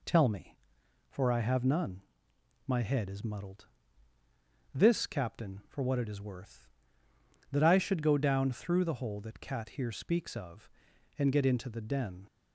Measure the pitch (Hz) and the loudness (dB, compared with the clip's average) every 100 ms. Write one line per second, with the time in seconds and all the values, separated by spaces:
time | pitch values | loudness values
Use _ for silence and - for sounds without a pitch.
0 | - 170 127 101 - _ _ _ _ _ | 4 4 4 2 -8 _ _ _ _ _
1 | _ - 127 120 113 127 127 156 135 92 | _ -2 0 2 2 2 2 0 -2 -8
2 | _ _ _ _ _ _ - 123 107 131 | _ _ _ _ _ _ -4 -2 0 -2
3 | 98 98 107 104 98 98 - _ _ _ | -2 -6 -6 -6 -10 -16 -20 _ _ _
4 | - _ _ _ _ _ _ 131 208 - | -20 _ _ _ _ _ _ 4 6 6
5 | - 147 117 - 101 98 - - 127 127 | -2 -2 -4 -4 -10 -10 -10 -4 -2 0
6 | 110 101 104 92 92 - - _ _ _ | -2 -6 -10 -12 -14 -20 -20 _ _ _
7 | _ _ _ _ - 143 160 185 - 175 | _ _ _ _ -4 4 6 4 2 0
8 | 151 147 139 135 135 123 - 180 170 131 | 2 4 4 2 0 -2 0 0 0 -2
9 | 120 104 107 - - 127 110 - 120 - | -4 -6 -8 -12 -8 -6 -6 -4 -6 -6
10 | - 170 - 110 90 85 - - _ _ | -2 -2 -2 -10 -10 -16 -20 -20 _ _
11 | _ - 139 139 131 123 123 113 107 139 | _ -2 2 2 2 0 -2 -8 -4 -4
12 | 110 90 95 _ _ | -4 -8 -18 _ _